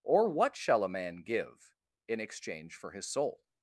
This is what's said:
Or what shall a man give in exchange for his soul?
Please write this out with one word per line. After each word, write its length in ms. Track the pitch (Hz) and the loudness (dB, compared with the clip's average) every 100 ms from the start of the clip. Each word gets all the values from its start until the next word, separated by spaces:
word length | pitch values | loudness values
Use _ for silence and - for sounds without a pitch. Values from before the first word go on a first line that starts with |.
Or 260 | - 175 226 | 6 4 4
what 260 | 156 262 | 4 2
shall 280 | - - 117 | 2 4 4
a 60 | 95 | 4
man 280 | 92 90 87 | -2 -6 -8
give 580 | 82 113 76 - _ _ _ _ - | -2 -2 -2 -12 _ _ _ _ -6
in 140 | 113 | -6
exchange 540 | 107 - - 80 80 | -6 -10 -10 -10 -12
for 160 | - 82 | -14 -14
his 140 | 95 - | -12 -6
soul? 360 | 135 143 - _ _ | -2 -2 -4 _ _